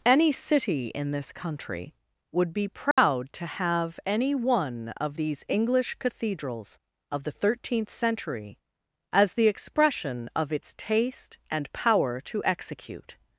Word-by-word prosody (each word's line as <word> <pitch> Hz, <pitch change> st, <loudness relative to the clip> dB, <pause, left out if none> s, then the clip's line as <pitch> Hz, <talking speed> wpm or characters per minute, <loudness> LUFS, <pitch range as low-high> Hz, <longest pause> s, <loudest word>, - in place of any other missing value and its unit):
Any 290 Hz, +6 st, +7 dB
city 265 Hz, -, +1 dB
in 145 Hz, +4 st, -4 dB
this 145 Hz, -1 st, -4 dB
country 145 Hz, -, -7 dB, 0.4 s
would 175 Hz, 0 st, +1 dB
be 205 Hz, +2 st, 0 dB
proud 195 Hz, -, +3 dB
to 170 Hz, -, -6 dB
have 170 Hz, 0 st, -1 dB
any 230 Hz, +8 st, +1 dB
one 160 Hz, -, 0 dB
of 150 Hz, 0 st, -3 dB
these 155 Hz, -2 st, -2 dB
English 245 Hz, +4 st, +2 dB
cathedrals 180 Hz, -, -4 dB, 0.3 s
of 145 Hz, -1 st, -3 dB
the 150 Hz, -, -4 dB
Thirteenth 225 Hz, -, 0 dB
Century 120 Hz, -, -2 dB, 0.5 s
as 200 Hz, 0 st, +6 dB
the 225 Hz, -2 st, +5 dB
expression 180 Hz, -, +1 dB
of 155 Hz, -1 st, -1 dB
its 150 Hz, -, -4 dB
taste 225 Hz, +4 st, -1 dB
and 155 Hz, -2 st, -2 dB
power 130 Hz, -, +3 dB
to -, -, -4 dB
execute. -, -, -4 dB
175 Hz, 135 wpm, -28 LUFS, 145-235 Hz, 0.5 s, Any